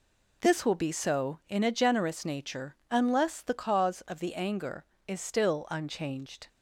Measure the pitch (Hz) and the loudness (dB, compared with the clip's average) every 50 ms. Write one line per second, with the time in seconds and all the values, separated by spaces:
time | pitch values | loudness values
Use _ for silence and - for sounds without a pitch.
0 | _ _ _ _ _ _ _ _ - 349 349 - - 240 190 - 165 156 160 - | _ _ _ _ _ _ _ _ 4 4 4 6 4 2 2 2 0 -2 -2 -2
1 | - 185 147 139 131 135 156 - _ _ 202 202 220 233 233 - 247 247 247 226 | 0 2 2 2 0 -2 -4 -8 _ _ 0 2 2 2 2 4 4 4 4 4
2 | 180 160 160 - - 170 143 139 - - - 131 131 143 - _ _ _ 240 240 | 2 0 -2 -4 -6 -6 -6 -4 -6 -8 -8 -8 -10 -10 -14 _ _ _ 2 2
3 | 247 247 247 262 311 320 - - - - 240 - - 233 208 190 185 185 185 - | 4 4 4 4 2 2 -2 -6 -4 -4 -4 -2 0 2 2 4 4 2 0 -4
4 | - - 180 156 175 180 - 175 180 196 208 196 160 127 - - - _ _ _ | -10 -12 -8 -6 -6 -6 -4 -4 -4 -2 -2 -4 -4 -6 -8 -10 -14 _ _ _
5 | _ - 185 175 - - - 233 214 190 160 151 147 - 160 156 156 147 - - | _ -8 -8 -8 -8 -2 0 2 2 4 2 0 -2 -6 -6 -6 -4 -6 -6 -6
6 | 160 143 135 135 135 139 - - - - _ _ | -6 -6 -4 -6 -10 -12 -14 -18 -18 -20 _ _